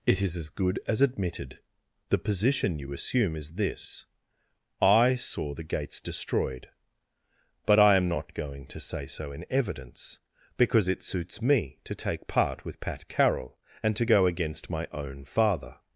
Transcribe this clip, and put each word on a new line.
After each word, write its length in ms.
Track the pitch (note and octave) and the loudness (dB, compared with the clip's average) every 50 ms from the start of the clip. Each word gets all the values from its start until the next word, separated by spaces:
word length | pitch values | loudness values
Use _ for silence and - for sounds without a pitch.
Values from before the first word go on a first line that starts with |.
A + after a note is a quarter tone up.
| _ | _
"It 160 | - G2+ E2+ | 2 2 2
is 140 | G2 F2+ E2 | 2 0 0
as 140 | F2 D#2 - | -4 -6 -6
good 300 | _ - F#2+ F#2 F#2+ - - | _ 0 0 0 0 0 -2
as 140 | - A2+ A2 | -2 2 2
admitted. 580 | C3+ A#2+ A#2+ - F#2+ F2 - - C#2 C2 - - _ _ _ _ _ _ _ _ _ _ | 2 2 2 -4 -4 -4 -4 -6 -8 -10 -10 -16 _ _ _ _ _ _ _ _ _ _
The 80 | G2 | 0
position 640 | F#2 - - G#2 F2 G2+ B2+ C#3+ - - G2+ E2 D2 | 0 2 -2 0 2 2 2 2 2 0 -2 -2 -2
you 120 | C#2 C2+ | -4 -6
assume 440 | C#2+ - - - - B2+ A2 E2+ D#2+ | -6 -6 -6 0 2 2 2 2 0
is 180 | D#2 C#2+ D2+ E2 | -4 -6 -6 -4
this: 540 | F#2+ G#2 E2 A#1+ - - - - - - _ _ _ _ _ _ _ _ _ _ _ _ _ _ _ | -2 -2 -2 -2 -4 -8 -8 -8 -8 -10 _ _ _ _ _ _ _ _ _ _ _ _ _ _ _
'I 340 | G2+ F#2+ G#2 A2+ A#2+ B2+ C3 | 4 6 6 6 4 4 0
saw 380 | B2 - - - F#2+ D#2 D2 C#2+ | 0 -4 -4 -2 -2 -2 -4 -4
the 100 | C2+ D#2+ | -6 -4
gates 360 | - - D#2 D2+ - - - | -4 -2 -2 -2 -4 -6 -6
destroyed, 720 | _ F2 E2+ - - - - G#2+ D#2+ C#2 C2 B1 - - _ _ _ _ _ _ _ _ _ _ _ _ _ _ _ _ _ _ _ | _ -4 -4 -4 -2 0 0 0 0 0 -4 -8 -10 -16 _ _ _ _ _ _ _ _ _ _ _ _ _ _ _ _ _ _ _
but 140 | - G#2 G#2 | 4 6 8
I 160 | G#2 G#2 G2 | 8 8 8
am 120 | F#2+ F2+ | 6 4
not 260 | F2+ E2+ D2 - - - | 2 0 -2 -2 -4 -6
going 320 | - D2+ C#2+ C#2 C#2 C2+ | -4 -4 -4 -6 -8 -10
to 120 | - - D#2 | -8 -6 -6
say 260 | - - - D2+ C#2+ | -4 -4 -4 -4 -4
so 260 | C2+ - - D#2 C#2+ | -6 -6 -6 -6 -6
in 140 | C#2 D2 E2+ _ | -6 -8 -6 _
evidence, 680 | B2+ C3+ B2 G#2 D#2+ C#2 C2 A#1+ - - - - - _ _ _ _ _ _ _ _ | -2 -2 -2 -2 -6 -8 -8 -12 -12 -12 -12 -12 -12 _ _ _ _ _ _ _ _
because 300 | - B2 - - A2+ F#2+ | 0 2 4 4 4 4
it 160 | F2+ F#2 - - | 4 -2 -2 -2
suits 380 | - - F#2 E2+ - - - | -2 -2 -2 -2 -4 -6 -4
me 380 | G#2+ B2+ C#3+ A2+ D#2 C2+ - _ _ | 2 2 2 2 0 -4 -12 _ _
to 120 | - G#2 | -10 -8
take 320 | - - G#2 E2+ E2 - | -4 -4 -4 -4 -4 -8
part 360 | - - B2 G2+ C#2+ C2+ - - | -2 0 2 2 2 -2 -6 -8
with 160 | E2+ - _ | -8 -8 _
Pat 300 | - - D2+ - - _ | -6 -6 -6 -8 -10 _
Carroll, 480 | - - C#3 B2 D#2+ C#2 B1+ B1 _ _ _ _ - - - | 0 2 2 2 2 0 -6 -10 _ _ _ _ -14 -4 -2
and 120 | A2 G#2+ | -2 0
to 80 | - A#2+ | 0 2
go 240 | G#2 A2 G2+ F#2 | 4 4 4 4
against 420 | F#2 F2 F2 E2+ D#2 D#2 - - - | 2 2 0 -4 -4 -4 -6 -6 -4
my 180 | E2+ D#2 E2 - | -4 -4 -4 -6
own 340 | - D2+ D2 C2+ C2+ C#2 C#2 | -6 -8 -6 -6 -8 -10 -12
father.'" 520 | - - A2 A2 G#2+ F#2 C#2+ C2+ B1 - _ _ _ _ | -4 0 2 2 2 0 -2 -6 -12 -14 _ _ _ _